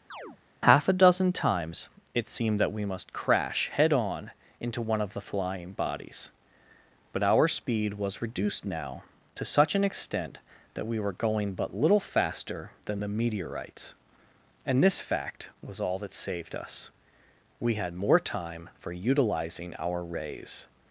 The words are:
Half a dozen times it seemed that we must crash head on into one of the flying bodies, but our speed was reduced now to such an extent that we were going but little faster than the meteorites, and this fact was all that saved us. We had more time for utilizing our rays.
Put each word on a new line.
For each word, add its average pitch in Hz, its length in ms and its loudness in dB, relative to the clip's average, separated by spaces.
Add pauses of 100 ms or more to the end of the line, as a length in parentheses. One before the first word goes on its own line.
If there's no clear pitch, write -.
(640)
Half 135 220 8
a 190 60 2
dozen 185 400 6
times 87 560 -2 (240)
it 117 120 0
seemed 107 320 0
that 92 140 2
we 104 140 -4
must 95 260 -6
crash - 640 0
head 156 160 4
on 104 380 0 (320)
into 120 180 -2
one 110 220 0
of 98 100 -2
the 107 80 -6
flying 92 560 -4
bodies, 73 540 -6 (840)
but 98 100 0
our 113 260 6
speed 107 500 -2
was 98 240 -4
reduced 104 420 -2
now 80 380 -4 (340)
to - 80 -4
such - 300 4
an 196 100 2
extent - 540 -2 (360)
that - 120 -4
we 113 120 -2
were 104 140 0
going 107 400 0
but 92 220 -4
little 165 260 4
faster 85 680 -2 (160)
than 104 160 -2
the 104 80 -2
meteorites, 104 880 -4 (680)
and 135 200 4
this 185 160 4
fact - 500 -4 (140)
was 104 160 -8
all 95 180 0
that 98 160 -6
saved 87 400 -4
us. - 380 -6 (680)
We 117 140 2
had 90 220 -2
more 113 240 4
time 85 500 -6 (100)
for 87 120 -8
utilizing 87 880 0
our 87 240 -2
rays. 76 640 -6 (220)